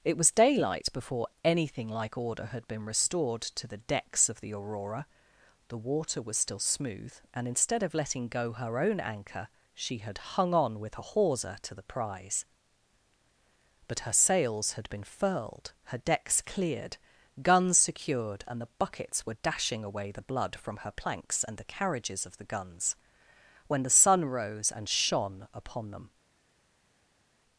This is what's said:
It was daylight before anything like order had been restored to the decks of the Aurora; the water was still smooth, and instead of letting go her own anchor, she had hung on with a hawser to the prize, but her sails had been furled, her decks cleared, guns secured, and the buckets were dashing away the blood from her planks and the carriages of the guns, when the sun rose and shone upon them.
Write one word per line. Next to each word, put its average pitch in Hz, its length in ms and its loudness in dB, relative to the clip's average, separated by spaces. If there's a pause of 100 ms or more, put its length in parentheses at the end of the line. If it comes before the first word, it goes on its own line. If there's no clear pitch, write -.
It 156 140 2
was 160 140 6
daylight 220 640 6
before 120 340 -4 (180)
anything 160 420 2
like 110 300 -4
order 117 300 -4
had 113 200 -8
been 107 180 -6
restored 117 560 0
to - 260 -8
the 107 100 -10
decks - 520 0
of 110 120 -8
the 107 120 -6
Aurora; 104 520 -6 (640)
the 120 100 -8
water 135 460 -2
was 110 160 -4
still 101 200 -2
smooth, 113 540 -2 (220)
and 123 120 -2
instead 208 360 2
of 175 100 -2
letting 139 340 -2
go 120 240 -2
her 117 280 -4
own 190 200 2
anchor, 101 480 -8 (280)
she - 240 -6
had 104 180 -8
hung 180 380 2
on 117 240 4
with 107 180 -8
a - 60 -10
hawser 131 580 2
to - 140 -12
the - 80 -16
prize, 98 600 -4 (1400)
but 117 120 -4
her 110 140 -4
sails 120 580 4
had - 180 -8
been 101 140 -8
furled, - 680 -4 (140)
her - 140 -6
decks - 420 2
cleared, 151 560 -4 (460)
guns 180 340 6
secured, 117 680 0
and 120 120 -6
the 117 100 -8 (100)
buckets - 480 -4
were 113 100 -6
dashing - 460 -2
away 101 280 -6
the - 120 -12
blood 117 320 -2
from 104 220 -10
her 107 140 -8
planks - 540 -4
and 110 120 -6
the - 80 -12
carriages 127 600 -4
of 110 120 -14
the - 80 -16
guns, 92 500 -4 (720)
when 139 160 0
the 127 80 -2
sun 185 360 8
rose 107 440 -2
and 107 180 -8
shone 98 640 0
upon - 380 -8
them. 98 200 -12 (1500)